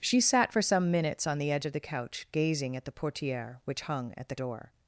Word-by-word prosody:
She 250 - +6
sat 245 0 +7
for 220 - +2
some 185 -3 +4
minutes 160 -2 +1
on 145 -1 0
the 145 0 0
edge 145 +1 0
of 150 - -4
the 150 - -3
couch 120 -3 -7
gazing 155 -5 0
at 130 - -9
the 140 - -9
portiere 130 -6 -5
which 140 -2 -4
hung 130 -7 -5
at 125 +2 -12
the 135 - -7
door. 125 -4 -7
145 Hz, 245 wpm, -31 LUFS, 130-160 Hz, -, sat